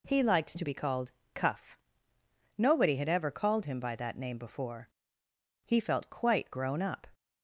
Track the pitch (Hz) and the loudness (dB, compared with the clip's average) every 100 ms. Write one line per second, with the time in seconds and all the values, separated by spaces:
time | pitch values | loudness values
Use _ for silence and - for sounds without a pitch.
0 | - 277 240 175 156 - 143 139 147 131 | 2 2 4 4 2 -2 -2 -2 -2 -2
1 | 127 _ _ - 143 107 - - _ _ | -4 _ _ 0 0 0 -16 -20 _ _
2 | _ _ _ _ _ - 240 311 180 135 | _ _ _ _ _ 0 2 6 4 2
3 | 143 175 156 - 208 220 143 127 120 117 | 0 0 0 -2 0 0 -2 -4 -4 -4
4 | 120 - 127 120 120 - 123 117 110 _ | -6 -6 -8 -8 -10 -8 -8 -8 -16 _
5 | _ _ _ _ _ _ _ 233 - 131 | _ _ _ _ _ _ _ 0 2 -2
6 | 85 - 240 190 - 127 131 147 190 - | -2 -2 0 0 -2 -4 -2 -2 -4 -6
7 | - _ _ _ | -12 _ _ _